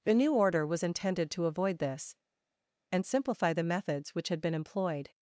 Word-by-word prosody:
The 215 - +5
new 280 +6 +5
order 190 - +4
was 170 +2 -1
intended 175 -1 -1
to 170 +2 -2
avoid 180 +3 0
this, 140 -2 -4 0.8
and 185 +1 +1
simplify 245 - +1
the 170 0 0
methods 170 -5 -2
which 170 - -3
had 170 -3 -2
been 170 -2 0
employed. 155 -2 -3
175 Hz, 180 wpm, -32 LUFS, 160-190 Hz, 0.8 s, The